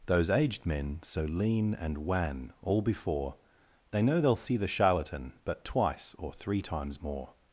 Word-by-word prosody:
Those 85 -2 +4
aged 130 -5 +3
men 75 -2 -2
so 80 - -2
lean 105 +7 +1
and 80 -5 -5
wan, 75 -6 -2
all 100 +3 +2
before, 70 -11 -2 0.5
They 105 - +2
know 145 +10 +5
they'll 135 -6 +6
see 125 +2 +2
the 100 -3 -1
charlatan 90 - +2
But - - -5
twice - - 0
or - - -7
three 100 0 -2
times 70 -5 -6
more. 70 -3 -7
90 Hz, 165 wpm, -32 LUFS, 75-105 Hz, 0.5 s, they'll